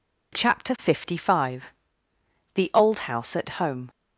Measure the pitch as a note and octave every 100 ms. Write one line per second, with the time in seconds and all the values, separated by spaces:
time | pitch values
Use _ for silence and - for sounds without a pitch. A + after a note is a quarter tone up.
0 | _ _ _ - A#3+ - - B3 - D3+
1 | - E3+ - F3 C3 B2+ - _ _ _
2 | _ _ _ _ _ - F#3 - G#3+ G#3+
3 | - A#2 - E3 - - E3 B2+ B2+ _
4 | _